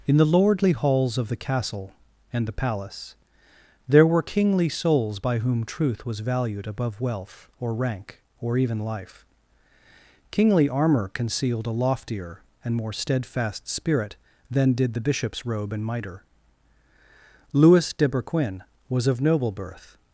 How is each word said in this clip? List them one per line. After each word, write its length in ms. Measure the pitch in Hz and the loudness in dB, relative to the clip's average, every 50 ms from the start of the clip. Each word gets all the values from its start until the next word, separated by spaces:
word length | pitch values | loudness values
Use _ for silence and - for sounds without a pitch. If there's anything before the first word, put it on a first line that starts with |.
| - | 2
In 100 | - 147 | 4 6
the 80 | 151 156 | 6 6
lordly 460 | 156 165 180 196 208 208 185 196 190 | 6 6 4 4 4 2 2 2 0
halls 480 | 156 - - 143 135 131 131 123 107 127 | 2 2 0 2 2 2 0 0 -2 -4
of 80 | 117 | -4
the 80 | 104 120 | -4 -6
castle 600 | - - - 135 131 113 - - 101 95 90 _ _ _ _ _ _ _ _ - | -8 -4 -4 -4 -4 -4 -6 -10 -10 -12 -14 _ _ _ _ _ _ _ _ -4
and 140 | 120 113 | -4 -4
the 60 | 110 104 | -4 -4
palace, 640 | - 135 127 110 98 98 95 - - - - - _ _ _ _ _ _ _ _ _ _ _ _ _ _ | -4 -4 -2 -4 -4 -8 -10 -14 -16 -18 -18 -20 _ _ _ _ _ _ _ _ _ _ _ _ _ _
there 180 | - 135 147 160 | 6 8 8 8
were 180 | 160 165 170 - | 8 4 0 0
kingly 440 | - - 208 208 202 196 185 175 | 0 0 2 2 2 2 2 0
souls 520 | 156 - - - 170 156 135 113 107 104 | 0 -2 -2 0 2 2 2 2 -2 -6
by 220 | 95 - 127 120 117 | -4 -2 -2 -2 0
whom 260 | 107 127 123 117 113 | 0 0 0 0 -2
truth 400 | - - - 160 139 107 - - | -6 -4 -2 -2 -2 -2 -4 -6
was 160 | 120 110 104 | -8 -8 -6
valued 460 | 107 123 123 127 123 113 104 101 98 | -4 -4 -2 -2 -2 -4 -6 -6 -8
above 340 | 110 104 104 123 120 104 104 | -8 -6 -4 -6 -6 -4 -4
wealth 480 | 127 123 113 98 90 - - - - _ _ _ | -6 -4 -4 -6 -10 -12 -18 -20 -20 _ _ _
or 140 | 123 117 113 | -6 -4 -4
rank 460 | 110 127 127 107 92 98 - - _ _ _ _ _ | -2 -4 -4 -4 -8 -10 -16 -20 _ _ _ _ _
or 180 | 120 120 120 | -4 -2 0
even 220 | 127 131 117 117 107 | 0 0 0 0 -4
life. 460 | 107 110 110 101 92 - - - _ _ _ _ _ _ _ _ _ _ _ _ _ _ - - _ _ _ _ _ _ | -4 -4 -6 -8 -10 -14 -20 -20 _ _ _ _ _ _ _ _ _ _ _ _ _ _ -20 -20 _ _ _ _ _ _
Kingly 380 | - - 214 220 202 170 147 139 | 0 2 4 4 6 4 4 2
armor 400 | 127 135 151 165 151 120 98 90 | 2 0 2 4 2 2 0 -4
concealed 580 | _ - 120 113 - - 139 127 120 110 110 | _ -6 -6 -4 -4 -2 -2 -2 -2 -2 -4
a 40 | 120 | -4
loftier 680 | 110 117 127 131 131 - - - 117 101 90 85 87 - _ _ _ _ - | -2 0 0 0 -2 -2 -4 -8 -8 -8 -8 -10 -12 -16 _ _ _ _ -4
and 120 | 120 117 | -4 -2
more 180 | 117 110 110 110 | -2 -4 -6 -8
steadfast 760 | - - - 135 131 123 - - 127 117 107 - - _ | -8 -4 -2 -2 -2 -2 -4 -4 -4 -4 -4 -6 -8 _
spirit 480 | - - - _ 165 156 127 104 101 - _ _ _ _ _ _ _ | -10 -10 -6 _ 0 0 0 0 -4 -10 _ _ _ _ _ _ _
than 240 | 120 139 135 131 123 | 0 2 2 4 4
did 200 | 120 131 123 110 | 2 0 0 -2
the 80 | 117 | -2
bishop's 440 | 110 143 135 - - 110 - - - | -2 -2 -2 -2 -4 -6 -6 -8 -6
robe 280 | 120 113 107 104 101 110 | -6 -4 -4 -4 -6 -6
and 120 | 107 107 | -6 -4
mitre. 380 | 113 117 120 101 98 87 92 _ _ _ _ _ _ _ _ _ _ _ _ _ _ _ _ _ _ _ _ - _ _ _ _ _ | -4 -6 -6 -8 -10 -14 -16 _ _ _ _ _ _ _ _ _ _ _ _ _ _ _ _ _ _ _ _ -20 _ _ _ _ _
Louis 400 | - 139 151 165 180 175 160 - | 4 6 8 8 8 8 6 0
de 160 | - - 151 | -2 0 0
Berquin 540 | 135 135 131 - - - 165 143 104 95 95 - _ _ _ _ | 0 0 -2 -4 -2 -2 -2 -2 -2 -4 -8 -14 _ _ _ _
was 180 | _ 127 127 117 | _ -2 0 2
of 140 | 135 131 120 | 0 0 2
noble 320 | 135 156 165 151 127 113 | 2 2 2 2 0 -2
birth. 480 | 98 101 95 85 - - - - - _ _ _ | -4 -6 -12 -12 -14 -18 -20 -20 -20 _ _ _